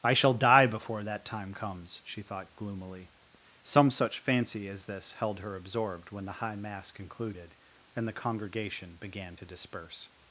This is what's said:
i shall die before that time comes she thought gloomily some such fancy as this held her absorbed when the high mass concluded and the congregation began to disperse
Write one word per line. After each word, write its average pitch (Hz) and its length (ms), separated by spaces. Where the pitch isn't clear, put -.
i 120 100
shall 127 200
die 131 320
before 110 380
that 104 220
time 98 280
comes 90 500
she - 180
thought 95 340
gloomily 92 540
some 143 280
such - 280
fancy 117 480
as 98 180
this 98 280
held 107 260
her 98 160
absorbed 92 560
when 101 140
the 101 80
high 110 220
mass 101 340
concluded 90 680
and 117 120
the 104 60
congregation 104 840
began 92 360
to 87 120
disperse - 640